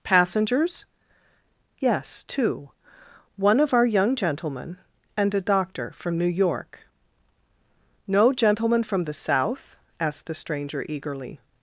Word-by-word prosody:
"Passengers?" 215 - +3 0.9
"Yes, - - -1
two. - - -2 0.6
One 205 +4 +4
of 300 -1 +3
our 240 -1 +6
young 215 +2 +3
gentlemen, 160 - -4 0.4
and 200 -1 +1
a 200 - +2
doctor 190 -1 -1
from 170 -1 -4
New 175 - +1
York." 175 +1 -1 1.3
"No 205 +6 +5
gentleman 230 0 +3
from 195 -5 -1
the 150 -2 -6
South?" 210 - -1 0.2
asked 155 -2 -3
the 160 - -5
stranger 145 -2 -5
eagerly. 140 -2 -7
195 Hz, 120 wpm, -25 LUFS, 160-220 Hz, 1.3 s, our